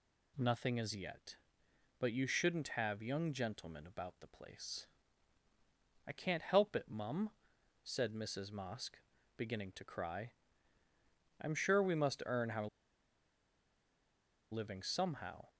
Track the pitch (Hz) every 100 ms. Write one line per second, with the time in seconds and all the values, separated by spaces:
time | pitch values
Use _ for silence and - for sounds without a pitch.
0 | _ _ _ - 120 120 127 120 110 101
1 | 82 - - - _ _ _ _ _ _
2 | 123 120 131 - 175 170 139 - 110 101
3 | 110 143 165 131 113 104 85 78 80 90
4 | 90 _ 80 - - - - - - _
5 | _ _ _ _ _ _ _ _ _ _
6 | - - - 165 - 190 202 113 - 110
7 | 104 156 214 - _ _ _ _ - -
8 | 113 110 107 - 98 104 92 117 - -
9 | _ _ _ - 113 113 95 - - -
10 | 85 90 117 _ _ _ _ _ _ _
11 | _ _ _ _ 151 156 - 196 190 160
12 | 143 - - 123 117 110 107 _ _ _
13 | _ _ _ _ _ _ _ _ _ _
14 | _ _ _ _ _ 110 104 95 - -
15 | 185 135 90 82 -